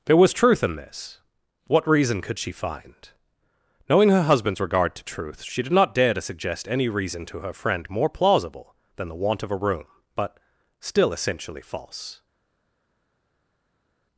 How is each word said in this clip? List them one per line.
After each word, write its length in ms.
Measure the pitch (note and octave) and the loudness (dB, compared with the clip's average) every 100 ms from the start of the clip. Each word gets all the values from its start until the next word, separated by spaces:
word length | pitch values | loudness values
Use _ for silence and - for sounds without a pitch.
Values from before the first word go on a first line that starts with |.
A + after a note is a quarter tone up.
There 120 | - D#3+ | 4 6
was 160 | F#3 | 6
truth 300 | - B3 A3+ | 6 4 4
in 140 | G2 D#2 | 0 -6
this. 420 | C2+ - - - _ _ _ _ _ | -12 -16 -16 -20 _ _ _ _ _
What 200 | D3+ D#3 | 2 4
reason 340 | D3+ B2+ G2+ | 2 2 -2
could 180 | - A2 | -6 -8
she 140 | - | -8
find? 580 | - F2+ D2+ - _ - _ _ _ _ _ _ _ - | -8 -8 -8 -16 _ -20 _ _ _ _ _ _ _ 2
Knowing 200 | D#3+ G#3 | 4 6
her 140 | F#3+ | 6
husband's 380 | D#3 C#3 G#2 F#2+ | 4 2 2 -2
regard 360 | F#2 F#2 F2 - | 0 2 0 -2
to 80 | |
truth 380 | - - D#2+ - | -12 -10 -10 -12
she 200 | - - | -8 -8
did 120 | B2+ | 0
not 200 | F#3 E3+ | 2 2
dare 200 | B2 B2+ | 2 2
to 80 | F#2+ | 0
suggest 440 | - E2+ F#2 E2 - | -6 -8 -6 -6 -4
any 200 | B2+ A#2+ | -2 -2
reason 380 | G2+ F#2+ F2 E2 | -2 -4 -8 -10
to 140 | E2+ | -10
her 120 | F2+ | -10
friend 340 | - A2+ F#2 E2+ | -6 -4 -4 -4
more 180 | G2 D#3 | -4 -4
plausible 680 | - F#3+ F3 E2+ C#2 - _ _ | 2 2 2 0 -12 -20 _ _
than 140 | - F2 | -10 -10
the 80 | E2 | -4
want 260 | G2+ G#2+ | -2 -2
of 80 | G2 | -4
a 60 | G2 | -2
room, 300 | G2+ E2+ D2 _ _ | -2 -2 -8 _ _
but 240 | - G2+ _ _ _ _ _ | -6 -6 _ _ _ _ _
still 340 | - G3+ D3 | -4 0 0
essentially 500 | E2+ - E2 - D2 | 0 -6 -6 -10 -14
false. 580 | - - - - - - _ _ _ _ _ _ _ _ _ _ _ _ _ _ _ _ _ _ _ | -12 -12 -12 -16 -16 -18 _ _ _ _ _ _ _ _ _ _ _ _ _ _ _ _ _ _ _